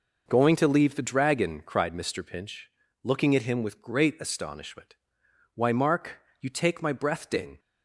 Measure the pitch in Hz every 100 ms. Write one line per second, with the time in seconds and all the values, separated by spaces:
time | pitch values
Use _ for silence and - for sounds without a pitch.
0 | _ _ _ 120 147 160 156 147 147 143
1 | 120 127 147 135 90 78 - 101 87 87
2 | 87 - 87 87 101 - - _ _ _
3 | 110 127 147 139 117 123 107 - - 117
4 | 156 143 - - 80 73 80 - - _
5 | _ _ _ _ _ - 117 117 143 170
6 | - - _ _ 131 - 170 170 160 127
7 | 143 160 - 95 71 69 _ _